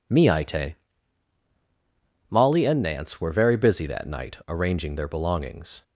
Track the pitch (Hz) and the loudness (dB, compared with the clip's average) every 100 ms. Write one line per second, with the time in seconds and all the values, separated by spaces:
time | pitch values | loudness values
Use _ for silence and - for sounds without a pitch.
0 | _ 127 110 80 76 78 71 - _ _ | _ 4 4 4 -2 -6 -6 -10 _ _
1 | _ _ _ _ _ _ _ _ _ _ | _ _ _ _ _ _ _ _ _ _
2 | _ _ _ 110 131 165 135 151 85 73 | _ _ _ 4 4 4 2 2 0 -4
3 | 78 - 82 90 117 120 117 98 76 55 | -8 -6 -2 2 2 4 2 2 -4 -6
4 | 53 69 64 - - 82 90 87 76 73 | -8 -8 -10 -14 -8 -4 -2 -2 -4 -6
5 | 73 78 85 87 67 - - - _ | -6 -4 -2 -2 -4 -12 -14 -16 _